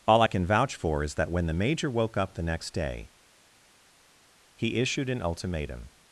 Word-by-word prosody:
All 110 +1 +9
I 115 - +8
can 95 -5 -1
vouch 115 +8 +3
for 75 -3 -1
is 75 0 -4
that 80 -1 0
when 85 0 0
the 80 - -1
Major 145 - +1
woke 115 -2 0
up 95 -1 -1
the - - -5
next 80 -1 -3
day, 60 0 -5 1.4
he 115 -1 -1
issued 130 +3 +1
an 125 -2 -2
ultimatum. 80 -8 -5
95 Hz, 185 wpm, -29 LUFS, 80-115 Hz, 1.4 s, All